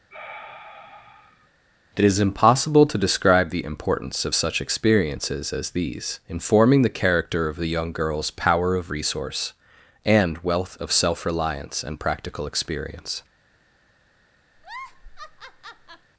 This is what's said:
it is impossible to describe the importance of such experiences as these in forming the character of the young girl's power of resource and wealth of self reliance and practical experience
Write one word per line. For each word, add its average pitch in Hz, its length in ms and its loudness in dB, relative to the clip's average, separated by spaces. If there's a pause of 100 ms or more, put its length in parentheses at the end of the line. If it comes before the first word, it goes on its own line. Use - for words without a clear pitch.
(2000)
it 101 80 2
is 101 160 4
impossible 135 680 4
to - 100 -4
describe 92 540 4
the 85 120 -4
importance 73 640 -4
of 73 100 -2
such - 280 -2
experiences 78 920 0
as 67 200 -6
these - 580 -6
in 85 100 -6
forming 123 440 6
the - 140 0
character 85 520 0
of 78 80 -8
the 82 100 -2
young 82 240 -2
girl's 78 400 -4
power 90 440 2
of 87 140 -4
resource 73 600 -6 (540)
and 95 360 4
wealth 87 380 -2
of 82 100 -8
self - 360 0
reliance 80 580 -4
and 76 160 -8
practical 76 480 -4
experience - 720 -6 (3000)